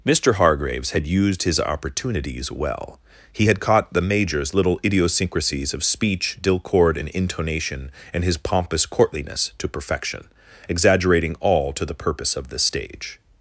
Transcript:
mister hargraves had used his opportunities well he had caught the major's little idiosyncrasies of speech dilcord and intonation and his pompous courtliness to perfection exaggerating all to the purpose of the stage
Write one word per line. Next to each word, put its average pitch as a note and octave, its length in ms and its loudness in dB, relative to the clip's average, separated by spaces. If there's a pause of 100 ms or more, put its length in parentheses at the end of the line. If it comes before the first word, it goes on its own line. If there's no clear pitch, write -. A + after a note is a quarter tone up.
mister C3 300 4
hargraves C#2+ 580 2
had D#2 140 -2
used F#2+ 380 2
his E2 160 2
opportunities C#2+ 920 -4
well - 480 -6 (320)
he G#2+ 160 2
had G2+ 140 4
caught A2 320 2
the F2 100 2
major's F2+ 520 0
little F#2 300 4
idiosyncrasies E2+ 920 0
of C#2 100 -6
speech - 580 -2
dilcord F2+ 580 2
and D2+ 120 -6
intonation D#2+ 800 -4 (220)
and E2+ 100 0
his F2 140 2
pompous F2 480 -2
courtliness - 720 -2
to - 100 -6
perfection - 600 -6 (420)
exaggerating F2 680 4
all D2+ 340 2
to - 120 -4
the - 100 -8
purpose - 420 -4
of C2+ 120 -8
the - 100 -8
stage - 600 -6 (220)